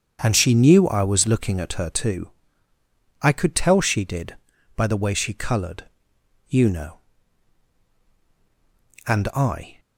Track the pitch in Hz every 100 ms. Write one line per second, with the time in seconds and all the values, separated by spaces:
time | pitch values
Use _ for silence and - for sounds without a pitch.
0 | _ - 113 107 127 117 131 190 185 104
1 | 98 101 110 113 - 95 82 - 82 -
2 | 117 90 - _ _ _ _ _ _ _
3 | _ _ 143 - 180 - 170 190 - -
4 | 98 87 85 - _ _ _ - 110 104
5 | 101 101 - 101 - 117 85 - - _
6 | _ _ _ _ _ 127 117 87 76 -
7 | _ _ _ _ _ _ _ _ _ _
8 | _ _ _ _ _ _ _ _ _ -
9 | - 107 98 - 135 78 - - _